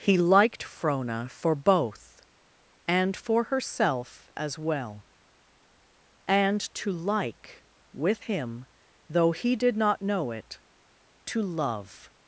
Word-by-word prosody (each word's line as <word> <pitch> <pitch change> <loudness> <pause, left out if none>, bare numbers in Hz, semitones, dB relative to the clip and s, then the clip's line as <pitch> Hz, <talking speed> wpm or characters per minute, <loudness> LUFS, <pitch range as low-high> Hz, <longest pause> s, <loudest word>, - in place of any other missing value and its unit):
He 195 -2 +5
liked 195 +6 +6
Frona 125 -6 -3
for 160 +5 0
both, 150 - +1 0.7
and 185 +2 +2
for 230 +2 +1
herself 215 - -2
as 150 -1 -5
well. 130 -10 -4 1.2
And 200 +2 +3
to 200 - -3
like, 180 - -4 0.3
with 190 +10 -1
him, 130 - -5 0.4
though 165 +1 +4
he 240 +10 0
did 245 -2 +2
not 210 -2 +2
know 195 -11 -1
it, 110 -2 -11 0.7
to 225 -2 -1
love. 130 - -5
175 Hz, 110 wpm, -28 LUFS, 135-205 Hz, 1.2 s, liked